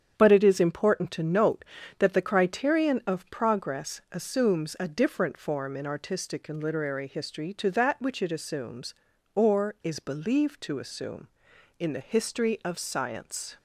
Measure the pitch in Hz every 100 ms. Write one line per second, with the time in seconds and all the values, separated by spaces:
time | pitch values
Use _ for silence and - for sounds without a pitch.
0 | _ _ 214 202 202 190 170 - 214 -
1 | 180 - 160 190 202 - - - - _
2 | 190 190 - 196 185 - 277 320 311 262
3 | - 185 - - 226 208 165 139 151 -
4 | _ 180 - 262 233 170 156 - 180 151
5 | 294 - 170 - - 147 139 139 143 147
6 | - 185 - 151 - 151 151 156 147 135
7 | 135 160 147 - 156 202 202 202 254 -
8 | 262 - 180 160 - 151 113 117 - _
9 | _ _ _ 202 220 202 208 - 165 151
10 | - 147 160 277 294 - - 135 120 -
11 | 110 - - _ _ - _ _ 170 127
12 | - 226 - - 226 220 175 175 - 147
13 | 120 110 - - - -